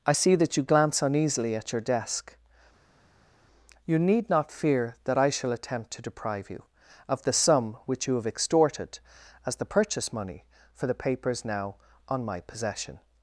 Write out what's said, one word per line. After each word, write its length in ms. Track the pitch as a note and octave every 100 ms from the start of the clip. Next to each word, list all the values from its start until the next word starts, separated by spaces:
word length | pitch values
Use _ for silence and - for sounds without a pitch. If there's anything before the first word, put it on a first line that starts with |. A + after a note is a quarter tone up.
I 100 | -
see 240 | D3 F#3+ F#3
that 200 | E3+ -
you 80 |
glance 380 | C3+ D3+ D3+ -
uneasily 540 | C#3 D3 D#3 B2+ A#2 A2
at 180 | -
your 80 | A#2
desk: 560 | A2 A#2+ G#2 - - - _ _ _ _ _ _ _ _ _ _ _ _ - _ -
you 140 | D#3+
need 280 | F3 A3+ A3
not 220 | E3 D3
fear 480 | - D#3 C3 A#2 -
that 160 | - C3
I 100 | C#3+
shall 220 | - B2+
attempt 400 | A#2 - B2 A2
to 100 | -
deprive 480 | A#2 - A2+ G2+ F#2+
you 140 | F#2+ _ _ _ - -
of 140 | C3
the 120 | -
sum 440 | - E3+ D3 A2 A2 -
which 220 | B2+ -
you 80 | B2
have 100 | A2
extorted 720 | - - E3 D3+ - F2+ - _ - - - -
as 120 | -
the 80 | -
purchase 460 | G3+ G#3+ B2 -
money 340 | A#2 F#2+ F2+ _ _ _
for 140 | - C3
the 80 | -
papers 500 | C3+ C3 C3+ A#2+ A2+
now 300 | G2+ G2+ - _ _ -
on 180 | C3+ A2+
my 140 | G2+
possession. 580 | - A2 A2 - - - _ _